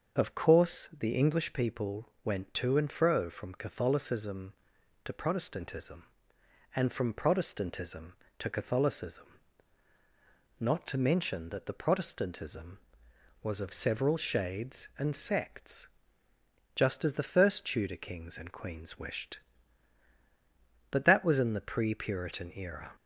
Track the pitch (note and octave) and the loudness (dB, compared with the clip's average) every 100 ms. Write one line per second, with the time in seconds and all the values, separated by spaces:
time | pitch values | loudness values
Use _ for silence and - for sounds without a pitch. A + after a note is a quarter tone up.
0 | _ - A2+ - - E3 F3 - - D3 | _ 0 0 2 8 8 6 0 -8 -4
1 | A2 B2+ D3 D#3+ - - A#2+ - G2+ G2+ | -2 2 2 2 -4 -2 -2 -2 -4 -4
2 | A#2 _ A2 G2 F#2+ - B2 C#3 D3+ - | -10 _ -4 -2 -2 -2 2 2 0 2
3 | E3+ C#3+ E2+ - F#2 F#2 A2 - B2+ C#3 | 2 4 0 -6 -12 -10 -10 -2 0 2
4 | - A#2 G#2 F#2+ F#2+ - _ _ _ _ | 0 -4 -4 -8 -10 -16 _ _ _ _
5 | - - D#3 F#3 - F#2+ E2 D#2+ - E2+ | -12 -4 -2 -2 -4 -6 -8 -10 -12 -18
6 | - _ _ _ _ _ _ - B2+ - | -20 _ _ _ _ _ _ -2 0 0
7 | B2 G#2+ D3 F#3 - - F2+ - E2+ E2 | -2 2 2 2 0 -2 -4 -4 -8 -8
8 | E2 - - _ G#2+ - - B2+ C#3+ - | -14 -18 -20 _ -4 -4 0 2 2 0
9 | E2+ - - - _ _ _ _ _ _ | -8 -10 -18 -20 _ _ _ _ _ _
10 | _ _ _ _ _ _ A2+ D#3+ - C3 | _ _ _ _ _ _ 0 0 -2 0
11 | B2+ F3+ - F2 E2 G2 - - - F#3+ | 2 2 0 -6 -6 -8 -8 -4 0 0
12 | - - F#2+ - D#2 - E2 F#2+ _ - | 0 -4 -6 -6 -10 -10 -14 -16 _ -20
13 | - _ - _ A2 G#2 F#2+ - B2+ A2 | -20 _ -20 _ -6 -4 -2 2 2 2
14 | C#3 D#3+ - G#2+ F#2 F#2+ B2+ - - - | 2 2 0 0 0 -4 -6 -6 -8 -4
15 | D3 C#3+ - G3 - - - - - _ | 0 2 2 0 -2 -12 -10 -10 -10 _
16 | _ _ _ _ _ _ _ - C3 - | _ _ _ _ _ _ _ 2 2 2
17 | D#3 C#3 - F3+ G3+ - - A#2 G2 F2 | -2 -2 2 6 6 4 -2 -2 -2 -4
18 | - E2+ E2 - E2 - F#2 D#2+ D#2+ - | -8 -8 -8 -10 -12 -10 -8 -8 -12 -10
19 | - - - - _ _ _ _ _ _ | -8 -8 -10 -14 _ _ _ _ _ _
20 | _ _ _ _ _ _ _ _ _ C#3 | _ _ _ _ _ _ _ _ _ 4
21 | - G3+ F3+ C#3 A#2+ G#2 - - A2 G#2+ | 6 6 6 4 4 0 -2 0 0 0
22 | - F#2+ F2+ - F2 F#2+ F2+ D#2 D#2+ - | -2 -4 -4 -6 -8 -8 -10 -10 -12 -18